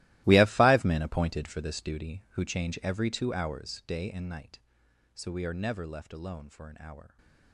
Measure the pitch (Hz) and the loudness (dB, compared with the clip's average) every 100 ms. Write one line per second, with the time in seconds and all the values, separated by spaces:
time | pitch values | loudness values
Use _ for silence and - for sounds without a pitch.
0 | _ _ - 98 104 - 123 135 90 80 | _ _ 8 8 8 8 8 8 4 2
1 | 78 - 85 76 73 80 78 - - 78 | 0 0 -2 -2 -6 -8 -8 -8 -8 -8
2 | 80 90 _ - 87 95 85 85 92 95 | -8 -12 _ -6 -4 -2 -4 -4 -4 -2
3 | 113 - 123 92 80 67 - - - 82 | -4 -2 -4 -2 -4 -6 -12 -16 -8 -6
4 | 92 90 90 82 67 - _ _ _ _ | -6 -8 -8 -10 -14 -20 _ _ _ _
5 | _ - - 87 87 87 107 104 82 78 | _ -12 -8 -4 -4 -4 -6 -6 -8 -10
6 | - 80 90 85 71 - 78 76 78 73 | -12 -12 -10 -10 -14 -16 -18 -16 -18 -18
7 | - _ _ _ _ | -20 _ _ _ _